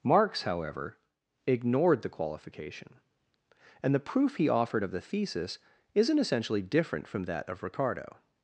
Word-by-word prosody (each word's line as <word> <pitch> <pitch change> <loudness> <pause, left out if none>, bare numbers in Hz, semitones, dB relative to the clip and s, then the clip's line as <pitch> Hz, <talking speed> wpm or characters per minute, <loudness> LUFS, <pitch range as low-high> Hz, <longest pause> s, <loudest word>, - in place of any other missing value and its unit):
Marx, 190 - +5
however, 80 -5 -5 0.5
ignored 130 +4 +4
the - - -5
qualification, 75 -1 -9 0.9
and 135 - +3
the 140 - +4
proof 265 - +1
he 155 -4 +4
offered 115 -2 +2
of 95 -3 -3
the 90 - -5
thesis 205 -2 -4 0.4
isn't 265 +9 +5
essentially 115 - +1
different 150 - 0
from 100 -4 -5
that 85 -2 -5
of - - -8
Ricardo. - - -3
125 Hz, 140 wpm, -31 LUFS, -, 0.9 s, Marx